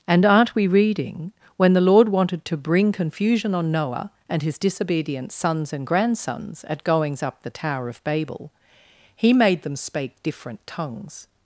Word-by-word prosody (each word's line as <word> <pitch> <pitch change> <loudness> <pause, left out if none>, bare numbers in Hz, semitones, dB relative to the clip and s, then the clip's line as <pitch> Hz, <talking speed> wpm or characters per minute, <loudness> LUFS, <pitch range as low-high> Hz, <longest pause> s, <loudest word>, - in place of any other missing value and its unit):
And 175 +3 +5
aren't 210 +4 +6
we 210 -3 +2
reading, 195 -2 +1 0.3
when 185 -1 +6
the 180 - +5
Lord 205 +5 +7
wanted 185 -4 0
to 165 - -4
bring 175 +8 +2
confusion 205 +5 -1
on 170 -3 -1
Noah 155 +4 -3 0.2
and 165 - -3
his 155 -1 -4
disobedient 170 -8 -3
sons 160 -4 -3
and 140 -3 -6
grandsons 210 - -2
at 155 0 -7
goings 155 -5 0
up 150 -4 -6
the - - -8
Tower 140 -6 -5
of 120 - -15
Babel, 155 +1 -5 0.6
he 230 +2 +4
made 205 -9 +4
them 150 -2 -7
spake 135 -2 -7
different 120 -7 -9
tongues?" 150 -9 -10
170 Hz, 170 wpm, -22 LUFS, 155-200 Hz, 0.6 s, Lord